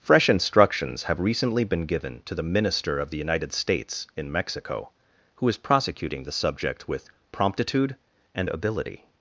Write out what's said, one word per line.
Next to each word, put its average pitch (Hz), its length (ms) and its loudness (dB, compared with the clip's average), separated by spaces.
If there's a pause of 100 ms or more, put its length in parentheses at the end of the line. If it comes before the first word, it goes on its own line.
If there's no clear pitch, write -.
Fresh - 280 6
instructions 95 720 4
have 82 180 -2
recently 113 460 0
been 85 200 0
given 71 400 -4
to - 80 -8
the 82 100 -4
minister 85 580 0
of 71 100 -4
the 76 60 -6
United 76 340 -2
States - 640 -4
in 73 160 -6
Mexico, - 600 -4 (440)
who 123 140 2
is 107 80 0
prosecuting 82 680 -2
the 64 80 -10
subject 71 560 -4
with 69 220 -6 (240)
promptitude 131 640 0 (360)
and 92 160 -2
ability. 82 600 -4 (140)